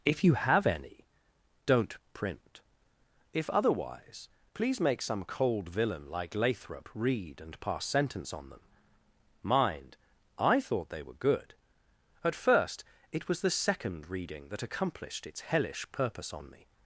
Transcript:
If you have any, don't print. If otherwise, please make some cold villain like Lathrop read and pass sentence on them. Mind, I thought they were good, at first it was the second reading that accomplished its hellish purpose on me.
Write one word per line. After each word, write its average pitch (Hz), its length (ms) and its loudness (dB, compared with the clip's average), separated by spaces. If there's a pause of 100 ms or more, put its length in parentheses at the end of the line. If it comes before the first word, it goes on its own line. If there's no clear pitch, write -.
If - 200 2
you 175 100 10
have 143 320 4
any, 76 400 -2 (600)
don't 123 280 4 (180)
print. - 480 -8 (720)
If 156 180 -2
otherwise, 95 800 0 (260)
please 254 240 0
make 139 200 4
some 101 260 -2
cold 110 440 0
villain 85 400 -2
like 87 240 -6
Lathrop 104 640 -2
read 107 440 -2
and 80 200 -12
pass - 260 -4
sentence 135 480 0
on 71 160 -10
them. 65 120 -18 (840)
Mind, 92 540 2 (420)
I 190 200 6
thought 101 300 -2
they 78 140 -8
were 65 240 -4
good, - 260 0 (720)
at 165 100 0
first - 500 2 (280)
it - 160 -4
was 175 140 0
the 180 100 2
second 85 580 -2
reading 80 400 -6
that 101 140 -6
accomplished - 640 -6
its - 140 -12
hellish 127 500 -2
purpose - 420 -4
on 73 160 -12
me. - 220 -20 (140)